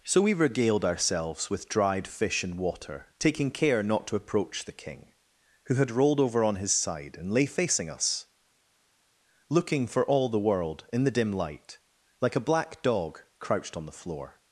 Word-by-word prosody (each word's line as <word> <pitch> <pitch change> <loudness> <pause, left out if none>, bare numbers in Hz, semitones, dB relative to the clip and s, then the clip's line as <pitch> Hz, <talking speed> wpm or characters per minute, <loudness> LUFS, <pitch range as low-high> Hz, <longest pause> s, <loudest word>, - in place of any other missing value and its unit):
So 185 - +4
we 215 +1 +4
regaled 125 - +2
ourselves 80 -2 0
with - - -5
dried 95 -3 +1
fish - - -1
and 90 -2 -7
water, 90 -1 -7
taking 150 -4 +2
care 150 -7 +2
not 105 +1 -1
to - - -3
approach 105 -1 -3
the - - -12
king, - - -15 0.5
who 130 - +1
had 135 -2 +2
rolled 140 +5 +4
over 120 -4 +3
on 105 -1 +2
his 100 0 +1
side 70 -5 -1
and 90 +4 -8
lay 130 +5 +4
facing 140 - +1
us, - - 0 1.3
looking 155 -6 +1
for 125 +3 +1
all 135 -2 +3
the 110 - 0
world, 90 -6 -1
in 120 +2 0
the 135 - +3
dim 115 -4 +1
light, 85 -6 -7 0.4
like - - +1
a - - +1
black 160 +1 -1
dog - - -1 0.2
crouched - - -3
on 80 - -8
the 75 - -13
floor. - - -11
110 Hz, 180 wpm, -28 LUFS, 95-140 Hz, 1.3 s, So